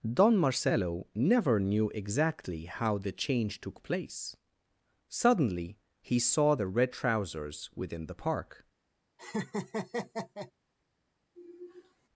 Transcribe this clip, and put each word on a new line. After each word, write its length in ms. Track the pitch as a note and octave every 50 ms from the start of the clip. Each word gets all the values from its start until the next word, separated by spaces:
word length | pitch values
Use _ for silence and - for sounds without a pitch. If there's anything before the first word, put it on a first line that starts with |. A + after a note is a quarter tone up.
Don 340 | - A2+ A#2+ - G3 A#3 A3+
Marcelo 680 | G3+ D#3+ C3+ B2 - - C3+ E3 A#2+ F#2 E2+ E2+ F2 - _ _
never 460 | G#2+ B2 F3+ A#3+ A#3+ F3 C#3+ A2+ G2+
knew 320 | G2 G2 G#2 G#2+ A2 G#2 -
exactly 720 | A2 F#2+ G2+ G#2 C3+ D#3 E3 D#3 - - F#2+ E2+ D#2+ E2
how 320 | F2 - - A#2 A2+ G#2+
the 140 | G2+ G2 G2+
change 500 | F#2 - - - C3 B2 A2+ G2+ - -
took 220 | - G2 - - -
place. 520 | - E3+ F#3+ E3+ - - - - - - _ _ _ _ _ _ _ _ _ _ _ _ _ _
Suddenly 680 | _ - - - A#3+ B3 F#3 D3 G#2+ F2+ F2 F2 F2 - _ _ _ _ _
he 160 | _ - B2+
saw 380 | A#2+ - - - D#3+ D3 D3+
the 160 | D3 B2+ G#2 F#2+
red 240 | F#2+ A#2 B2+ B2+
trousers 760 | - - - B2 A2+ A2 G2 E2+ - D#2 D2+ D2+ D2+ - - - _
within 320 | - F#2 E2 E2+ E2 D#2+
the 80 | D#2 F2
park. 500 | - - D#3+ D#3 F#2 - _ - - - _ _ _ _ _ _ _ _ _ _ _ - - - A3 - - - G#3+ - - - G#3+ F3+ - - A#3+ - - _ A3+ - - _ G#3 G3 - _ _ _ _ _ _ _ _ _ _ _ _ _ _ _ _ _ F4 F4 F4 F4 F4 F4 F4 F4+ F4+ _ _ _ _ _ _ _